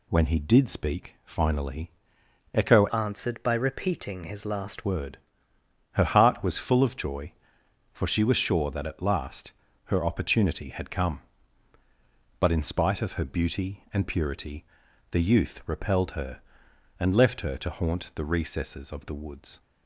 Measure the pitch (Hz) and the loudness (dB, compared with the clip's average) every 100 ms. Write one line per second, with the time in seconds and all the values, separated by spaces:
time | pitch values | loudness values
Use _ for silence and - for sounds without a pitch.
0 | _ 85 76 80 73 120 131 - 76 73 | _ 2 4 0 6 4 4 -2 -2 -4
1 | - _ - - 80 73 69 67 87 _ | -10 _ -10 0 0 2 -4 -6 -10 _
2 | _ _ _ _ _ - - 113 104 113 | _ _ _ _ _ -2 6 6 6 0
3 | 107 101 123 117 - 117 131 - 185 - | -2 -4 -8 -4 -2 0 -2 -2 -4 -4
4 | - 92 85 101 104 104 98 - 98 87 | -8 -10 -10 -8 -6 -6 -6 -6 -2 -2
5 | 71 - _ _ _ _ _ _ _ - | -4 -12 _ _ _ _ _ _ _ 0
6 | 85 107 117 110 98 - - 127 131 - | 4 6 6 4 -2 -2 2 2 2 0
7 | 76 71 78 _ _ _ _ _ _ - | -6 -6 -10 _ _ _ _ _ _ -4
8 | 90 - 107 127 - 87 73 73 76 - | -2 2 2 2 2 0 0 -4 -8 -4
9 | 95 90 67 - - _ _ _ - 95 | -2 -2 -4 -10 -12 _ _ _ -2 0
10 | 82 - 87 117 98 - 69 - - - | 0 -2 0 2 2 0 -8 -8 -6 -2
11 | 90 73 _ _ _ _ _ _ _ _ | -2 -2 _ _ _ _ _ _ _ _
12 | _ _ _ _ 87 82 - - 85 101 | _ _ _ _ 0 2 0 0 0 0
13 | 98 - 69 78 85 - 92 98 _ 101 | -4 -4 -4 0 0 0 -4 -8 _ -4
14 | 92 92 73 69 76 73 _ _ _ _ | -2 -2 -2 -4 -8 -12 _ _ _ _
15 | _ 90 85 117 73 - - 80 - 92 | _ 0 4 4 4 -4 -8 -6 0 2
16 | 92 - 65 65 _ _ _ _ _ _ | 2 -4 -8 -10 _ _ _ _ _ _
17 | 90 101 123 - 76 67 - - 82 87 | 2 4 4 2 -6 -4 -6 -2 -2 -2
18 | - - 76 85 80 - 73 69 69 73 | -6 -8 -2 -2 0 -4 -6 -10 -12 -12
19 | - 76 76 71 - - _ _ | -10 -10 -10 -14 -18 -20 _ _